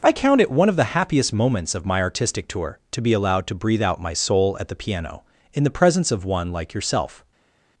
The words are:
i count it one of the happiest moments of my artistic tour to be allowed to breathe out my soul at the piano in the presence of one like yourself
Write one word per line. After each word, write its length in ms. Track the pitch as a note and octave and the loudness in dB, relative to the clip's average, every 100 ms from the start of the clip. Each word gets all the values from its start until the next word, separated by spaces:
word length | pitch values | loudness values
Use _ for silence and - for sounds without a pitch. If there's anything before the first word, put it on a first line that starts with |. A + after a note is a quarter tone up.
i 100 | D#4 | 4
count 280 | - C4+ C#4 | 4 4 4
it 100 | G3 | 4
one 200 | C3 G3+ | 4 2
of 80 | E3+ | 2
the 180 | A2+ E3+ | 0 0
happiest 380 | F#3 D3 B2 | 0 0 0
moments 400 | G#2+ B2 A2 D#2+ | 0 2 0 -4
of 100 | G2 | -6
my 160 | F#2+ F#2+ | -2 0
artistic 480 | F#2 - - - - | 0 -2 -4 -4 -8
tour 320 | G2 D#2+ - _ | -6 -6 -8 _
to 100 | - | -4
be 100 | A#2 | 0
allowed 340 | A2 G2 F#2 F#2 | 2 2 0 -2
to 60 | |
breathe 280 | F#2 A2+ A2 | -6 -2 0
out 180 | G2+ D#2+ | 0 -2
my 140 | E2+ | -6
soul 420 | E2 - G2 F#2+ F#2+ | -6 0 2 2 -2
at 120 | G2 | -10
the 60 | F#2 | -8
piano 480 | - F#2 D#2+ - _ _ _ | -6 -6 -6 -12 _ _ _
in 120 | C#3+ | -2
the 60 | C#3+ | -2
presence 400 | - F3+ F3+ D#3+ | 4 4 4 -2
of 140 | G#2+ | -2
one 280 | F#2+ F#2 F2 | -2 -2 -2
like 200 | F2 E2 | -6 -6
yourself 540 | G#2+ - A2 C#2 - _ _ _ _ _ _ | -8 -4 -4 -4 -12 _ _ _ _ _ _